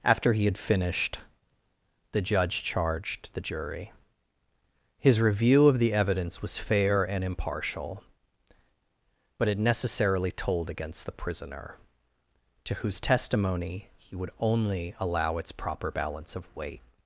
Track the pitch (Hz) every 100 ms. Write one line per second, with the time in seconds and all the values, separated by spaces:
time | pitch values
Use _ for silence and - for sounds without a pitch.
0 | - 117 127 107 104 98 - 98 90 -
1 | - - - _ _ _ _ _ _ _
2 | _ 107 92 98 90 - - 95 82 82
3 | - - - - - 82 76 78 104 -
4 | _ _ _ _ _ _ _ _ _ _
5 | 139 113 113 104 117 139 147 131 117 104
6 | 98 92 87 - 104 - - 104 98 101
7 | 92 98 92 87 - 78 - - 71 104
8 | - _ _ _ _ _ _ _ _ _
9 | _ _ _ _ 107 101 110 120 127 -
10 | 101 95 90 - - 87 80 80 80 -
11 | - - - 87 73 69 - - _ _
12 | _ _ _ _ _ _ - - 110 -
13 | - 127 - 113 98 90 85 92 - _
14 | - 92 90 - 113 113 107 92 87 -
15 | 92 85 80 82 - - 85 78 82 78
16 | 76 76 80 92 - - 73 - - _